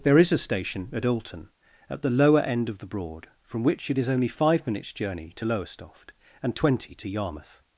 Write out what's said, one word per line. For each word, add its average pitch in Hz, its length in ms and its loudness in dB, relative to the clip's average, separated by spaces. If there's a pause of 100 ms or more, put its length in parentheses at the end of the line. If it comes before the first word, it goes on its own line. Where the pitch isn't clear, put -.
There 143 140 8
is 170 140 8
a 165 80 4
station 95 540 -4
at 113 120 -4
Oulton, 110 440 -4 (380)
at 135 140 -8
the 139 80 -2
lower 143 300 6
end 120 300 -2
of 104 100 -8
the 101 80 -14
Broad, 85 400 -8 (180)
from 113 160 -6
which 143 300 0
it 135 80 0
is 123 100 0
only 127 180 2
five 160 380 2
minutes' 107 260 -4
journey 90 440 -6
to - 100 -8
Lowestoft, 98 720 -6 (280)
and 123 140 -2
twenty - 400 0
to - 140 -8
Yarmouth. 92 520 -6 (160)